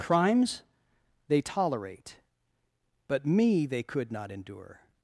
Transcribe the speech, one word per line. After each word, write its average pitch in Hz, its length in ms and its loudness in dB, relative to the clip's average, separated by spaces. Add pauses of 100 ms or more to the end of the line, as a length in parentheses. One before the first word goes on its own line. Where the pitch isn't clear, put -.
Crimes 208 600 2 (640)
they 147 160 4
tolerate, 117 720 -4 (880)
but 139 200 -2
me 190 400 4
they 127 160 -4
could 117 280 -4
not 104 220 -8
endure. 98 480 -16 (240)